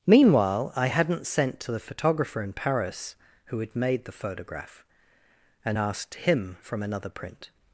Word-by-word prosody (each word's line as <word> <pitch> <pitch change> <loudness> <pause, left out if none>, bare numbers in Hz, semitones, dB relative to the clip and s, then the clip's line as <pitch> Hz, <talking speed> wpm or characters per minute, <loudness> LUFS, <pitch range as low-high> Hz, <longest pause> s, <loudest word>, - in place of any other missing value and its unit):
Meanwhile 185 - +7
I 130 -1 +2
hadn't 170 +4 +1
sent 140 -4 0
to - - -6
the 115 - -3
photographer 155 -3 -1
in 100 -2 -7
Paris 130 0 -3 0.3
who 120 -2 -6
had 110 0 -7
made 125 0 0
the - - -11
photograph - - -10 0.8
and 110 -1 -1
asked 105 -2 -3
him 100 - 0
from 115 -3 -6
another 105 -2 -5
print. - - -13
120 Hz, 155 wpm, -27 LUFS, 105-150 Hz, 0.8 s, Meanwhile